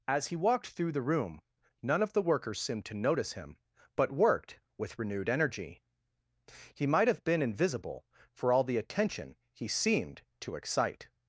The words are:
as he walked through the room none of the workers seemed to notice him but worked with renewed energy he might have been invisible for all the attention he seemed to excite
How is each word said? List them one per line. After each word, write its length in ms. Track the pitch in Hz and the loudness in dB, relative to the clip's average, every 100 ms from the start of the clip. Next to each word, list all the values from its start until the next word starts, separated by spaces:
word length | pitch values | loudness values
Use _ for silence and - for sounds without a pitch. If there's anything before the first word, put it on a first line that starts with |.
| - | 0
as 200 | 143 - | -2 -2
he 80 | |
walked 320 | 170 196 247 - | 0 2 2 -2
through 240 | - 170 | -4 -2
the 100 | 143 | 0
room 400 | 123 160 95 80 _ _ _ _ | 0 0 -2 -8 _ _ _ _
none 200 | 120 165 | -2 0
of 120 | 208 | 2
the 80 | 214 | 2
workers 380 | 170 147 117 104 | 2 2 0 -6
seemed 260 | - 110 | -4 -4
to 80 | - | -6
notice 400 | 104 120 156 107 | -2 0 0 -2
him 240 | - 71 76 _ _ _ - | -8 -12 -18 _ _ _ 0
but 160 | 131 | 0
worked 480 | 139 220 113 - - _ - | 4 4 4 -2 -20 _ -8
with 200 | 104 - | -8 -4
renewed 320 | 107 101 95 | -4 -2 0
energy 520 | 135 151 - 78 - _ _ _ _ _ _ - - - | 0 0 -2 -10 -14 _ _ _ _ _ _ -20 -20 -20
he 140 | - 139 | -4 2
might 200 | 160 233 | 4 4
have 160 | 202 | 2
been 180 | - 165 | 0 2
invisible 640 | 131 101 180 123 82 67 _ _ _ | 0 0 0 0 -6 -10 _ _ _
for 180 | - 127 | -2 2
all 120 | 123 | 4
the 140 | 127 120 | 4 0
attention 580 | - - - - 69 - _ | 0 -2 -2 -2 -12 -16 _
he 140 | - 113 | -10 -6
seemed 540 | - 220 196 78 69 _ _ | -2 2 2 0 -12 _ _
to 160 | - | -8
excite 540 | 78 - - 113 - - _ | -8 -2 0 0 -2 -20 _